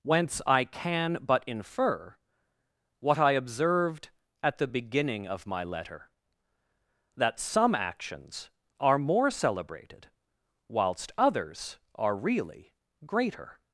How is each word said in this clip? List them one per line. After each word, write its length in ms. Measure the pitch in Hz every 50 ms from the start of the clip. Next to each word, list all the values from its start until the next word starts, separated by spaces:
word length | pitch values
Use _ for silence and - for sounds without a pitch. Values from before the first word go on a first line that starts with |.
| _
Whence 380 | 131 160 165 175 - - - -
I 180 | - 131 131 127
can 540 | - - - - 175 170 165 165 165 170 160
but 220 | 135 131 131 127 -
infer, 720 | - 120 107 98 - - - 262 240 120 80 85 92 - _ _ _ _ _ _ _ _ _ _ _ _ _ _ _ _ _
what 200 | - 143 147 151
I 120 | 151 139
observed 760 | 139 135 127 123 113 117 156 170 175 175 175 170 160 151 - - _ _ _ _ _ _
at 160 | - 151 -
the 100 | - 147
beginning 640 | 127 113 127 120 113 113 143 147 143 113 104 101
of 180 | 92 98 92 -
my 180 | 101 95 90 87
letter, 460 | 87 87 82 82 - 80 76 - _ _ _ _ _ _ _ _ _ _ _ _ _ _ _ _ _ _ _ _ _ _
that 240 | 127 123 117 - -
some 340 | - - - 220 226 240 202
actions 760 | 110 95 87 - - - - 87 71 69 71 - - - - _ _ _ _ _ _
are 180 | 139 139 139
more 320 | 139 143 143 175 226 269 285
celebrated, 760 | - - - 131 101 92 85 - 80 67 - _ - - - _ _ _ _ _ _ _ _ _ _ _ _
whilst 440 | _ 117 110 98 92 90 - - - -
others 600 | - 247 277 185 120 85 76 78 - - - - _ _ _ _
are 200 | - 110 104 101
really 560 | 98 120 202 247 220 104 78 69 71 - _ _ _ _ _ _ _ 151
greater. 540 | 147 196 226 254 220 - - 69 - - _ _ _